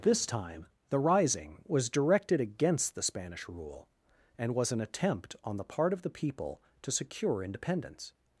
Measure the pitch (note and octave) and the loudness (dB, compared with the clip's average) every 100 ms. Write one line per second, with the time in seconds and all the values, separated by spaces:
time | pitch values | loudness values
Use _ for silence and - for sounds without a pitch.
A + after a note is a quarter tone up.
0 | G3+ A#3 - A#2 F2 E2 F2 _ _ C#3 | 6 4 2 -2 -4 -12 -16 _ _ 2
1 | D3+ F#3+ D#3 F#2+ D2+ D#2 - D3 A#2 D3 | 4 6 4 0 -4 -16 0 0 2 2
2 | C#3+ G3 - D#3+ A2 G#2 D#3+ E3 - - | 4 4 4 0 0 2 2 4 0 -2
3 | - G2+ F2+ E2+ - F2 D#2 C#2 - _ | -4 -4 -8 -10 -10 -10 -10 -12 -16 _
4 | _ _ _ - A#2 B2 A#2+ A#2 A2 - | _ _ _ -4 0 2 2 0 -4 0
5 | F#3+ G#2 - - A2+ G#2 - - E3+ F#3 | 0 0 -6 -10 -6 -6 -6 0 0 0
6 | F3 - D3+ - D2 - _ _ - - | -6 -4 -4 -4 -8 -8 _ _ -4 -4
7 | C#3 - G#3+ G#2 F#2+ G2 - F3+ D#2 D#2 | -4 -4 -2 0 -4 -6 -4 -4 -4 -14
8 | - _ _ _ | -18 _ _ _